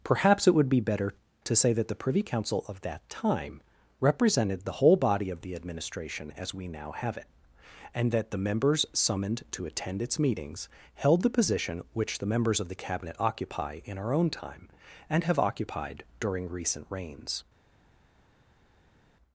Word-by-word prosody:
Perhaps 200 0 +5
it 180 - +9
would 150 -4 +5
be 130 -1 +5
better 105 -3 -1 0.3
to 115 - 0
say 120 +1 +7
that 115 -1 0
the - - -4
Privy 130 +11 0
Council 115 - -2
of 100 -2 -11
that - - -8
time - - -2 0.4
represented 115 - +3
the - - -4
whole 150 +7 +8
body 100 - +1
of 85 -3 -7
the 90 -1 -8
administration 80 -3 -8
as 95 +2 -6
we 95 -1 -9
now 75 -3 -10
have - - -5
it, - - -12 0.7
and 120 0 +1
that 110 -1 0
the 105 - -4
members 115 +10 +3
summoned 105 +2 +1
to - - -5
attend 95 +3 -5
its 120 +6 -1
meetings 110 - -2 0.3
held 160 +6 +4
the 245 - +4
position 200 - +1
which 110 -1 -2
the 100 - -6
members 110 -1 +2
of 95 -3 -6
the 95 - -8
Cabinet - - -7
occupy 75 +2 -3
in 100 -1 -9
our 110 +7 -2
own 165 +1 +3
time - - -11 0.4
and 160 +2 +2
have 175 -2 +1
occupied - - -2
during 90 +1 -3
recent 85 -1 -2
reigns. 90 -7 -6
105 Hz, 170 wpm, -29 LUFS, 95-135 Hz, 0.7 s, it